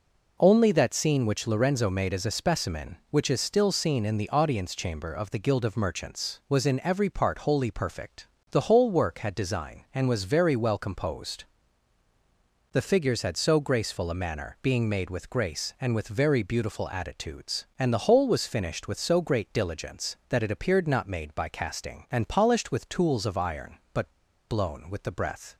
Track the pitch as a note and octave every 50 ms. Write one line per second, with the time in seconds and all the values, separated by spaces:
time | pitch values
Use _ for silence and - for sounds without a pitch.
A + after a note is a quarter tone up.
0 | _ _ _ _ _ _ _ _ F3 F#3 G#3+ A#3 A#3 G#3+ F3+ D#3+ C3 A2+ - -
1 | - D#3 D3 C3+ B2 G#2+ G#2 - - A2+ G#2+ G#2+ B2 C#3 C#3+ A#2+ A#2 G2 F#2 F#2+
2 | F#2+ F#2 F#2+ F#2 F#2+ G#2+ - - _ F3 E3 - - - E2 D2+ C#2 - F2+ -
3 | _ _ - D3 - - C3+ A2 - - - G3+ G#3 G3+ E3+ - - E3 C#3+ B2
4 | G#2 G#2+ A2 G#2 G#2 - - C#3+ D#3+ D3+ B2+ G2+ F#2 - - - - F#2 D#2 D2+
5 | D#2+ E2 D2 D#2+ G#2 G2 - A2+ - C#3 C#3 B2+ A#2+ A2 - A#2+ G#2 F2+ - -
6 | - - - - - - - - _ _ C#3 C3+ A#2 D3 C3 C3 - F3 F#3 F#3+
7 | G#3 F3+ _ - - G2 - - - D3 D3 C#3+ C3 A2 - - G#2 E2+ - -
8 | - - _ - - _ _ _ _ _ - D3+ - - G#3+ A#3+ B3+ A#3 F#3 D#3
9 | A#2+ F2 - - - G#2+ F2 - G2+ F2+ G#2+ F2 D2 C2 - - - _ - C3
10 | C3+ B2+ A#2+ G#2 F#2+ F#2 C3+ E3 F3+ E3+ C#3 A2+ A2+ A2+ G#2 G2+ - G#2 F2+ -
11 | - F2 C#2+ B1+ - - - - - _ _ _ _ _ _ _ _ _ _ _
12 | _ _ _ _ _ _ _ _ _ _ _ _ _ _ _ C#3 - - G3 F#3+
13 | D3 C3 A#2+ - - F#2+ F2 - - - D#3+ D#3 C#3 C#3+ C3+ A#2 G2+ - - -
14 | F#2 E2+ E2 F#2 F#2 E2+ D#2 D2 C#2+ - - _ - C3 C3 A#2+ A#2 G#2+ G#2 G2
15 | F2+ - F2+ F2 - - - C3 A2 E2+ C#2+ - - - - _ C3 B2 A#2 A2
16 | - - G#2 G#2+ C#3 D#3 D3 B2 G#2 - A#2 A#2 G#2+ G#2 - - G2 D2 - F#2
17 | F2 F2 - - - - - - - - - - - _ _ - C3 B2 A#2 G#2+
18 | - - A3+ C4 C#4+ B3 F3+ B2+ - - - A#2 F#2 E2 D#2 - - - G2+ -
19 | - - E3+ F3+ E3 - D3+ A#2 F#2+ _ _ B2 G2+ F2 D#2+ - - - - -
20 | - - - _ _ _ - B2 A2 G2+ G#2+ - - F#3 F#3 F#3+ F3 D#3 C3+ A#2
21 | E2+ F#2+ F#2+ E2+ D#2 D2+ - - E2 D#2 - - F2 D#2+ - - - C#2 - -
22 | - _ - A#2+ A2 - - G3 G#3+ A#3+ A#3+ G#3+ - - - B2 - _ - -
23 | F3+ D#3+ C#3 A2 G2 A2+ F2+ F#2 F2+ F2 D#2 C#2+ B1 - - _ _ _ _ B2
24 | A2 _ _ _ _ _ _ _ _ _ A#2+ G#2+ G2 E2 D2 - - E2+ G2 G#2
25 | - A#2 F2+ - F#2+ D#2 - - - - -